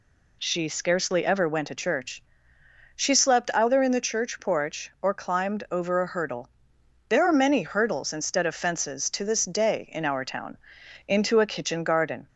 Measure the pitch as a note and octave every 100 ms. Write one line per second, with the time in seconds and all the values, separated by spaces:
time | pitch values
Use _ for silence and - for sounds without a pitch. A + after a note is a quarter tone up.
0 | _ _ _ _ - F3 D#3+ - F3 F3+
1 | - F3+ D#3+ G3 E3 D#3 C#3+ C#3 F3+ D3
2 | - - _ _ _ _ - - - -
3 | - C4 C#4 B3 A#3+ - A#3 C4+ C4 B3
4 | - A3 A#3+ - - E3 D3 - - _
5 | F#3+ G3 - F3+ F#3+ G#3 - F3+ F3 F3+
6 | F3+ F#3 D3+ B2 B2+ _ _ _ _ _
7 | _ A#3+ F4+ D4 C4+ C#4+ D#3 G3 A3+ D3+
8 | - D#3 - F#3+ E3+ - F3+ E3+ D3 C3+
9 | - - G3+ A3 - F#3 A3 C#3+ - D#3+
10 | D#3 C#3 C3 - - - - - - -
11 | - G3+ G3+ A3+ G#3+ - D3+ E3 E3 D#3+
12 | D#3 B2 -